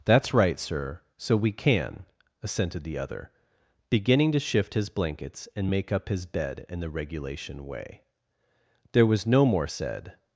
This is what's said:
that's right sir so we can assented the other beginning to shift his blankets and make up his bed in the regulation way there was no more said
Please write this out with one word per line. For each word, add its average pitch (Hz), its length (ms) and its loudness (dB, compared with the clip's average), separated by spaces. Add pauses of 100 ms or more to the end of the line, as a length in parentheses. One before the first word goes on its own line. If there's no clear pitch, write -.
that's 117 280 4
right 92 260 4
sir 71 420 -6 (160)
so - 200 2
we 107 140 2
can 90 540 0 (360)
assented 87 420 -4
the 76 140 -8
other 65 340 -8 (580)
beginning 123 420 4
to 147 80 0
shift - 340 0
his 104 160 -2
blankets 76 680 -6
and 98 160 -2
make 98 220 -2
up 95 160 -4
his 92 180 -4
bed 78 440 -6
in 87 100 -6
the 82 100 -4
regulation 73 760 -8
way 64 380 -12 (920)
there 117 120 8
was 110 200 2
no 127 180 6
more 90 240 2
said 55 520 -8 (180)